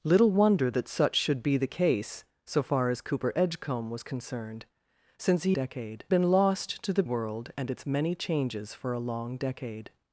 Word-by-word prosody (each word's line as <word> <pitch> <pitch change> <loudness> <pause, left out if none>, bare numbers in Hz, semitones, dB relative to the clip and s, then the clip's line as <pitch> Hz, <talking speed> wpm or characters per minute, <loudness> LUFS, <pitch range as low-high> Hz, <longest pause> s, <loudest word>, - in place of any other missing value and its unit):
Little 190 +8 +7
wonder 200 -9 +5
that 125 0 -2
such - - +1
should 140 -6 +2
be 140 -1 +3
the 135 0 0
case, 135 -8 0 0.2
so 150 - +1
far 130 -2 +1
as 125 -1 -2
Cooper 130 -3 -2
Edgecombe 150 -10 -1
was 115 0 -6
concerned, 115 -4 -8 0.5
since 180 -3 +2
he 190 0 +3
decade 125 -8 -3
been 180 -1 +4
lost 195 +1 +3
to 195 - -1
the 195 - +3
world 115 -3 -4
and 135 -1 -4
its 130 - -6
many 145 +5 0
changes 125 -12 -3
for 125 -2 -5
a 120 - -3
long 120 +1 -5
decade. 125 -5 -6
130 Hz, 185 wpm, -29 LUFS, 120-175 Hz, 0.5 s, Little